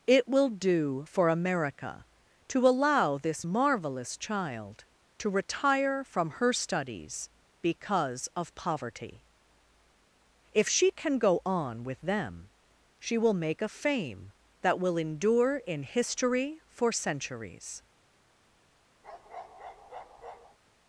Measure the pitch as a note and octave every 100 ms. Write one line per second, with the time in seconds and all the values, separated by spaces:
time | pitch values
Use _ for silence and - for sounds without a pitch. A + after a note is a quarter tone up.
0 | - C4 A#3+ C4+ C#4 G3 F#3 E3+ D3 C3+
1 | D3+ - E3 E3 F3+ F3+ D3 - C3 -
2 | - _ _ _ - C4 B3+ B3+ C#4+ C#4
3 | E3+ C#3+ D#3+ D#3 E3+ G#3 C#4+ B3 D#3 B2+
4 | B2 - - G#3 E3+ A#2 G2+ A2 - _
5 | _ _ G#3+ F#3+ - - C#4 C4+ C#4 C4+
6 | C4+ F#3+ E3 - B3 A#3+ - E3+ C3 G2+
7 | D2+ - - _ _ _ E3+ - - G3
8 | C#3 B2 - - F3 - F3+ D#3 A#2+ -
9 | A2+ - _ _ _ _ _ _ _ _
10 | _ _ _ _ _ G#3+ G3+ - F#4 -
11 | E4 C4+ G#3 F3 F#3 F#3 C#3 A2+ B2 C3
12 | D#3 G#3 B2 E2+ F#2+ _ _ _ _ _
13 | - A#3 A3+ G3 D#3+ D#3+ G#3 - D4 C#4
14 | C#3+ F#2+ G2 _ _ _ - F3+ F3+ E3+
15 | D#3+ D3+ G3+ A#3 B3 C#4+ - D3+ C3+ B3
16 | A#3+ - B3+ B3+ C#4 D#4 _ - A#3 -
17 | G3 C#3+ - B2 G2+ - - - _ _
18 | _ _ _ _ _ _ _ _ _ _
19 | - - - - - - - - - -
20 | - - - - - _ _ _